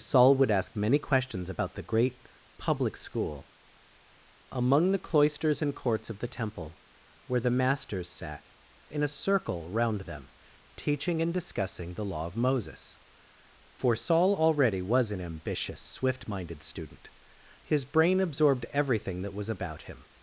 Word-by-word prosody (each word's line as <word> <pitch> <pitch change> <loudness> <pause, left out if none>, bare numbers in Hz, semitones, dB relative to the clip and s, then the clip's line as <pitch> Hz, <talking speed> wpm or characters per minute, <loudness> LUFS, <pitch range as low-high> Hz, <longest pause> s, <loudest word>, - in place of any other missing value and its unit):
Saul 130 +1 +7
would 135 -4 +4
ask 95 +1 0
many 110 +7 +3
questions 130 -11 -1
about 95 - -3
the - - -7
great" 125 +3 0 0.3
public - - -1
school" 75 -2 -4 1.0
among 140 +8 +3
the 195 - -1
cloisters 150 0 +3
and 145 -2 0
courts 115 -5 -2
of 110 -3 -7
the 120 - -3
Temple, 105 -10 -7 0.5
where 125 -1 +1
the 125 +1 +1
masters 125 -8 0
sat, 75 -5 -6 0.4
in 150 0 -3
a 145 0 +1
circle 185 - 0
round 110 -1 0
them, - - -10 0.5
teaching 160 +3 0
and 170 +1 0
discussing 95 - -3
the 105 - -4
Law 85 -5 -4
of 90 +6 -11
Moses. 125 -8 -1 0.8
For 120 -3 +2
Saul 170 - +4
already 145 - +3
was 115 +3 +2
an 95 -3 -4
ambitious, 80 -3 -4
swift 130 -2 -1
minded 85 -6 -6
student. - - -7 0.5
His 145 -3 +1
brain 165 +7 +4
absorbed 145 -8 +2
everything 115 -10 0
that 100 0 -6
was 105 +1 -4
about 90 -8 -5
him. - - -15
125 Hz, 150 wpm, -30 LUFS, 95-145 Hz, 1.0 s, Saul